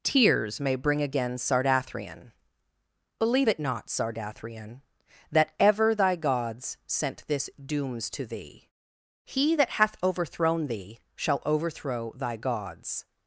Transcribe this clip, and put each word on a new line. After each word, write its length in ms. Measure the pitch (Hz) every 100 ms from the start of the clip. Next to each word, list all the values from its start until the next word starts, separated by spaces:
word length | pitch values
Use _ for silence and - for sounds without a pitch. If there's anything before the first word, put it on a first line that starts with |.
"Tears 560 | - 277 220 123 110 -
may 160 | 139
bring 260 | 131 143 147
again 340 | 143 135 123 123
Sardathrion. 920 | - 127 131 131 - 110 98 85 120 _ _ _ _ _ _ _ _ _
"Believe 300 | 220 262 254
it 120 | -
not, 280 | 143 117 -
Sardathrion, 920 | - 117 110 107 - 117 113 107 127 _ _ _ - _
that 220 | 160 156 -
ever 360 | 202 208 220
thy 200 | 208 190
gods 640 | 175 156 127 117 113 - - -
sent 400 | - 139 - -
this 240 | 143 - -
dooms 460 | 135 147 135 120 -
to 140 | -
thee; 440 | 117 110 76 - _ _ _ _ _ _
he 320 | - 269 294
that 160 | 320 285
hath 260 | - 214 -
overthrown 640 | 185 180 160 - 165 165 147
thee 320 | 110 92 113 _
shall 260 | - - 143
overthrow 680 | - 151 165 - 143 120 117
thy 220 | - 127 113
gods. 680 | 131 113 98 85 - - - _